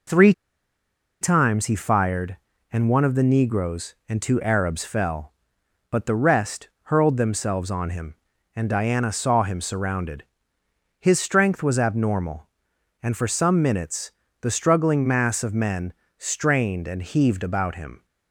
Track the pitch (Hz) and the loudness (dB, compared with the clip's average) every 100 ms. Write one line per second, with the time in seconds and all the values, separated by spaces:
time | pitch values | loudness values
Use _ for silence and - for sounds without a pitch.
0 | - 165 202 190 _ _ _ _ _ _ | 0 6 6 6 _ _ _ _ _ _
1 | _ _ - 170 127 107 - 107 - 107 | _ _ 0 2 4 0 -2 -4 2 2
2 | 92 90 92 92 _ _ _ 117 117 127 | 2 -2 -6 -10 _ _ _ -2 2 2
3 | 143 131 131 135 123 107 87 85 - _ | 2 2 4 4 2 0 -2 -6 -10 _
4 | - 110 - 127 110 110 90 82 - 113 | -6 -6 0 -2 2 2 0 -4 -6 -2
5 | 90 78 73 _ _ _ _ _ _ 117 | -2 -4 -10 _ _ _ _ _ _ -4
6 | 117 110 156 131 104 - - _ - 156 | -2 2 4 2 0 -10 -16 _ -2 2
7 | 151 127 113 104 110 95 90 92 87 85 | 2 2 0 -2 -2 -2 -2 -4 -4 -6
8 | 80 - _ _ _ - 113 104 110 120 | -10 -16 _ _ _ -6 -2 0 0 0
9 | 120 - 131 117 101 90 - 95 98 95 | -2 -4 0 2 0 -4 -6 -4 -4 -4
10 | 85 73 - _ _ _ _ _ _ _ | -6 -10 -16 _ _ _ _ _ _ _
11 | 185 180 - 190 196 185 147 127 117 110 | 0 2 2 0 2 0 -2 0 0 0
12 | 110 101 85 76 _ _ _ _ _ _ | 0 -2 -4 -10 _ _ _ _ _ _
13 | 117 113 117 - 170 180 147 98 82 - | -6 -4 -4 0 2 2 2 0 -4 -10
14 | - _ _ _ 123 - 165 165 160 147 | -12 _ _ _ -6 -2 2 2 2 2
15 | 131 127 120 - 113 110 107 92 87 - | 2 0 0 -2 -4 -2 -2 -2 -6 -10
16 | _ _ - - 151 139 110 90 82 92 | _ _ -10 -2 0 2 0 -2 -6 -8
17 | 90 151 135 95 92 98 92 85 73 62 | -2 2 2 2 -2 -2 -4 -6 -14 -16
18 | _ _ _ | _ _ _